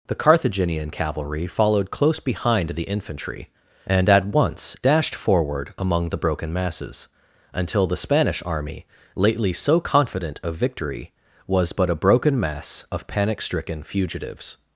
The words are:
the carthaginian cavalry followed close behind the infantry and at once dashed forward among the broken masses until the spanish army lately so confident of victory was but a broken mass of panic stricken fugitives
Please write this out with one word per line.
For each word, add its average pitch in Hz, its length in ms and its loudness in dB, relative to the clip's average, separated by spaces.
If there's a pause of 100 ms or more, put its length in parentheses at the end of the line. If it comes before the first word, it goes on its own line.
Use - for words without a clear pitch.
the 110 80 -2
carthaginian 87 720 2
cavalry 76 580 -4
followed 107 440 2
close 156 280 2
behind 104 520 0
the 80 120 -4
infantry 76 680 -8 (360)
and 92 240 4
at 98 160 6
once 101 560 -2
dashed 151 340 2
forward 73 600 0
among 87 320 0
the 82 80 -2
broken 80 340 -2
masses 90 560 -4 (460)
until 92 340 0
the 87 100 0
spanish 143 480 0
army 76 400 -6 (300)
lately 101 380 2
so 156 260 2
confident 107 640 0
of 85 120 -4
victory 80 560 -4 (360)
was 92 260 2
but 90 160 2
a 85 60 2
broken 123 440 4
mass - 520 -4
of - 160 -6
panic 104 340 0
stricken 82 420 -4
fugitives 82 760 -4 (180)